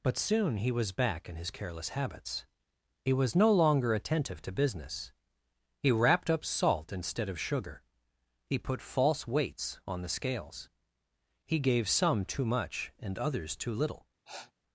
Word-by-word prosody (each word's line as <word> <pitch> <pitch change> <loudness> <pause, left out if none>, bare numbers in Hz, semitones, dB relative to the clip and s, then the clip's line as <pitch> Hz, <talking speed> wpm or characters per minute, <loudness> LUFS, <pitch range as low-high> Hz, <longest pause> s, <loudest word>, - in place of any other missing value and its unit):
But 130 - +1
soon 210 - +3
he 120 +5 0
was 115 -5 -1
back 95 -6 -1
in 85 - -10
his 85 +2 -5
careless 85 -4 -6
habits. - - -5 0.6
He 130 - +2
was 130 0 +2
no 215 +4 +7
longer 150 - +5
attentive 150 +8 -2
to 95 - -7
business. 90 - -2 0.7
He 135 - +5
wrapped 125 +10 +4
up 160 -1 +1
salt 75 +5 +3
instead 95 +4 -3
of 90 -5 -5
sugar. - - -4 0.6
He - - 0
put - - -5
false - - +1
weights - - -2
on 90 -1 -5
the 90 - -7
scales. 130 +3 -4 0.8
He 160 -1 0
gave 120 -6 +2
some 100 0 +4
too 135 +6 -3
much 120 +2 -2
and 95 -1 -7
others 90 - -2
too 120 - -4
little. 150 +8 -3
120 Hz, 160 wpm, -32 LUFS, 95-140 Hz, 0.8 s, no